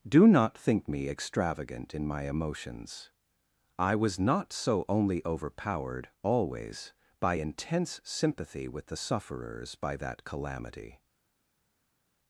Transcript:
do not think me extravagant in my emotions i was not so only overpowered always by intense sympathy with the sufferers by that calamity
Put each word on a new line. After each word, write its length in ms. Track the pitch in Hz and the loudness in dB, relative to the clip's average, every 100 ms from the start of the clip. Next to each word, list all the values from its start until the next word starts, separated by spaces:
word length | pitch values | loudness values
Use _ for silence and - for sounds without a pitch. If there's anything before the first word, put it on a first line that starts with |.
| 104 | 6
do 180 | 143 | 10
not 320 | 220 165 113 - | 10 10 6 2
think 300 | - 107 - | 2 2 0
me 200 | 71 69 | -4 -4
extravagant 840 | 73 - - 85 76 62 62 - | -6 -4 -2 0 -2 -6 -8 -8
in 140 | 76 76 | -6 -4
my 160 | 73 | -4
emotions 880 | 71 76 78 73 65 58 58 - - _ _ _ _ _ _ - | -2 -2 -2 -6 -10 -12 -12 -16 -18 _ _ _ _ _ _ -2
i 180 | 92 | 0
was 220 | 107 110 90 | 2 0 2
not 340 | 98 185 - | 2 2 -2
so 320 | - - 101 - | -4 0 0 2
only 320 | 107 101 87 | 2 2 0
overpowered 840 | 82 80 76 - 107 87 65 64 - _ | -2 -4 -6 -8 -6 -4 -4 -8 -10 _
always 680 | 95 120 92 60 55 53 - _ _ _ | 0 2 0 -4 -10 -12 -16 _ _ _
by 160 | 92 | 0
intense 680 | 87 78 - - 170 175 - | 0 -2 -6 -4 -2 -2 -6
sympathy 640 | - - 156 - 80 73 64 | -10 -2 0 0 -8 -8 -8
with 160 | 67 | -10
the 120 | - 80 | -8 -10
sufferers 760 | - 117 - 65 58 57 62 | -4 -4 -4 -10 -8 -10 -12
by 220 | - 73 69 | -6 -6 -4
that 260 | 67 58 | -8 -8
calamity 800 | - 73 71 65 58 - 55 - _ _ _ _ _ _ _ _ _ _ _ _ | -10 -8 -6 -8 -10 -14 -16 -20 _ _ _ _ _ _ _ _ _ _ _ _